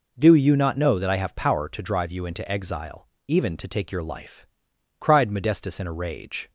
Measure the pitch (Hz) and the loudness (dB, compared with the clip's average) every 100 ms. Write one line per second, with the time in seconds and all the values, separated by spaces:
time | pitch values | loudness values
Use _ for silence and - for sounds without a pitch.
0 | _ - 156 160 139 143 139 131 147 98 | _ 4 6 8 6 4 2 2 0 2
1 | 92 95 95 - 147 87 76 - 95 95 | 0 0 -2 -2 -2 0 -4 -8 -4 -2
2 | 87 90 87 85 - 101 87 80 78 - | -2 -4 -6 -8 -6 -6 -4 -8 -8 -14
3 | _ _ - 170 113 80 95 107 95 90 | _ _ 0 0 0 -4 -6 -6 -4 -6
4 | 80 71 - - _ _ _ _ _ _ | -6 -8 -12 -20 _ _ _ _ _ _
5 | - 151 117 101 101 101 95 - 90 82 | 4 4 4 0 -2 -2 -6 -6 -6 -6
6 | 87 64 50 - - | -6 -8 -10 -14 -12